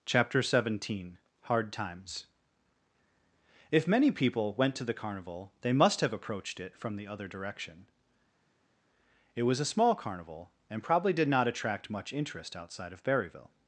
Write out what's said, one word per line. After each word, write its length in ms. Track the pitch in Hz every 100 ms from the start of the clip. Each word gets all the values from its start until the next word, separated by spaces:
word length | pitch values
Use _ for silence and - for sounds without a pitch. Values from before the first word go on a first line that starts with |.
CHAPTER 380 | - 123 120 135
seventeen 760 | - 127 113 107 - 101 90 87 _ _
HARD 300 | - 117 110
TIMES 540 | 110 98 87 95 - - _ _ _ _ _ _ _ _ _ _ _ _ _ -
If 180 | 156 165
many 240 | 220 285
people 420 | - 127 117 104 98
went 180 | 131
to 80 | 131
the 120 | 120
carnival 580 | 113 107 98 90 87 98 _
they 100 | 123
must 300 | 131 190 -
have 100 | 139
approached 480 | 104 - 101 - -
it 160 | 92
from 220 | - 117 104
the 100 | 104
other 220 | 104 98
direction. 560 | 98 98 101 - 82 95 _ _ _ _ _ _ _ _ _ _ _ _ _ _ -
It 60 |
was 180 | 120 127
a 60 | 147
small 280 | - 233
carnival 560 | 208 113 90 82 80 87 _ _
and 120 | 110
probably 300 | - 170 196
did 160 | 160 147
not 180 | 135 120
attract 440 | 120 113 101 -
much 220 | 104 -
interest 440 | 139 147 90 82 92
outside 380 | 85 - 90
of 100 | 92
Berryville. 460 | - 135 87 73 60 _